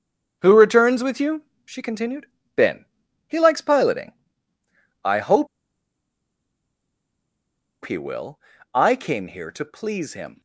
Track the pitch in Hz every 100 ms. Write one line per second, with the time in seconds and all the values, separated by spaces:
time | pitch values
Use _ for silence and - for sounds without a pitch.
0 | _ _ _ _ 180 214 214 233 240 254
1 | 262 247 285 311 _ _ - - 240 214
2 | 233 285 - _ _ - 104 - _ _
3 | _ _ _ 320 320 311 - 285 156 76
4 | - _ _ _ _ _ _ _ _ _
5 | 95 104 101 226 294 _ _ _ _ _
6 | _ _ _ _ _ _ _ _ _ _
7 | _ _ _ _ _ _ _ _ - 92
8 | 69 60 - - _ _ _ 127 175 254
9 | - 117 90 90 82 - 147 - 220 208
10 | 147 101 76 -